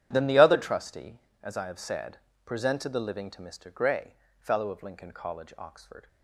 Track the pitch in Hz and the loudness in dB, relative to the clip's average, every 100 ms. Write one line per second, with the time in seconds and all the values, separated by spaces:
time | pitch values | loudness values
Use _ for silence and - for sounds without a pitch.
0 | _ 131 135 135 156 160 - 92 - 85 | _ 0 4 10 10 10 2 -4 -4 -14
1 | 69 117 _ _ 104 104 92 87 - 85 | -16 -20 _ _ -10 -8 -8 -10 -6 -6
2 | 55 - _ _ - 117 127 143 143 127 | -6 -14 _ _ -10 -2 -2 -2 -4 -4
3 | 107 98 98 - 90 - 90 - 127 120 | -4 -8 -10 -12 -16 -16 -20 -2 0 0
4 | - _ _ _ - 110 104 95 101 90 | -8 _ _ _ -2 -2 -2 -8 -12 -14
5 | 90 - 87 85 78 - 82 - - - | -16 -12 -10 -10 -14 -16 -16 -18 -20 -20
6 | _ _ | _ _